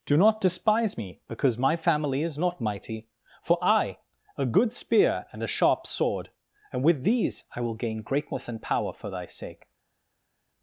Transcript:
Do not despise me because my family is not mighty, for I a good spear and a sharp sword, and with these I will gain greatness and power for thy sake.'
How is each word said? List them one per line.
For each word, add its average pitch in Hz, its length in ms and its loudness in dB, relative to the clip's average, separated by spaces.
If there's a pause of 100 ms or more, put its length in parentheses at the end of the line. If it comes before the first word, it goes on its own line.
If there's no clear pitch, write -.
Do 143 120 2
not 214 240 4
despise 220 560 0
me 98 300 -8
because 120 300 0
my 135 180 2
family 151 480 0
is 156 140 -4
not 170 240 -2
mighty, 110 460 -4 (340)
for - 200 4
I 175 360 0 (400)
a 139 80 0
good 180 260 2
spear 135 600 2
and 110 120 -6
a 110 40 -2
sharp - 380 0
sword, 104 440 -2 (420)
and 127 120 -2
with 143 200 2
these 202 400 0 (120)
I 123 60 -4
will 117 140 -2
gain 110 260 -2
greatness 135 480 -4
and 113 120 -6
power 110 320 -2
for - 160 -8
thy 90 160 -4
sake.' - 420 -10 (960)